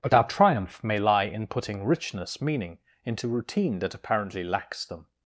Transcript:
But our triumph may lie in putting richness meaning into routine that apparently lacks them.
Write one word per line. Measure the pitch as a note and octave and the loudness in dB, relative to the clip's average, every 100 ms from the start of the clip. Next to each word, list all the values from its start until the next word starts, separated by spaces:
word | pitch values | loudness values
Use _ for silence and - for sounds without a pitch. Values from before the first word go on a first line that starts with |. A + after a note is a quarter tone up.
But | C3+ | 6
our | B2 A#2 | 4 4
triumph | - G3 B2+ F#2 - | 4 4 4 -2 -6
may | A2+ G#2 | -2 2
lie | G#2 G#2 | 4 4
in | G2+ A2 A2 | 2 -4 -4
putting | B2+ - G2+ | -4 -4 -4
richness | G2+ B2 - G2+ F2 - | 0 0 -2 -8 -8 -4
meaning | C#3+ D3 F2 E2+ _ _ | -2 -2 -4 -10 _ _
into | - A2+ A#2+ | -8 -4 -2
routine | A#2+ A#2 - F#3 F#2 | -2 -2 0 0 0
that | F#2+ | -4
apparently | G2+ - A2 G2 F#2+ | -6 0 0 0 -6
lacks | F2 G2 - - - | 0 0 0 -12 -10
them. | E2+ D#2+ _ | -12 -14 _